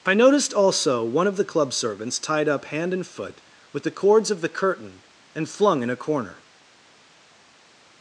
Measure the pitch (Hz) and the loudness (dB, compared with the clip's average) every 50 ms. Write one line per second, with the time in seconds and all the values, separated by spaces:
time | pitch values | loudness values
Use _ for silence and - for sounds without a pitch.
0 | _ 185 190 214 240 262 277 294 - - - 208 196 190 190 - - 151 127 117 | _ 2 4 6 6 6 6 4 0 0 0 2 2 4 2 2 0 0 0 0
1 | 113 117 120 160 180 208 196 190 185 - - 165 147 131 - - 131 113 104 95 | -2 0 0 0 0 0 0 -2 -4 -2 0 0 0 0 -2 -4 -4 -4 -6 -6
2 | 110 123 - - - - 156 151 151 151 143 139 - - 147 151 165 185 185 185 | -8 -8 -8 -8 -4 -4 -2 0 0 0 -2 -2 -4 -8 -8 -6 -4 -4 -4 -6
3 | 170 - - - 101 87 - - _ - - - - _ - 147 - 160 - - | -6 -10 -10 -12 -12 -12 -12 -18 _ -20 -20 -20 -20 _ -10 -6 -6 -6 -6 0
4 | - 202 214 226 208 - 208 170 160 151 - - 196 190 175 - 110 98 92 92 | 4 4 4 4 4 2 -4 -4 -4 -6 -4 -2 -2 -2 -2 -4 -10 -18 -20 -20
5 | _ _ _ _ _ _ _ 151 160 - - - 202 208 175 135 120 120 127 - | _ _ _ _ _ _ _ -8 -8 -8 -2 2 2 2 2 2 -2 -4 -6 -6
6 | - 156 151 139 113 90 82 - - _ _ _ _ _ _ _ _ _ _ _ | -4 -4 -4 -4 -4 -6 -14 -20 -20 _ _ _ _ _ _ _ _ _ _ _
7 | _ _ _ _ _ _ _ _ _ _ _ _ _ _ _ _ _ _ _ _ | _ _ _ _ _ _ _ _ _ _ _ _ _ _ _ _ _ _ _ _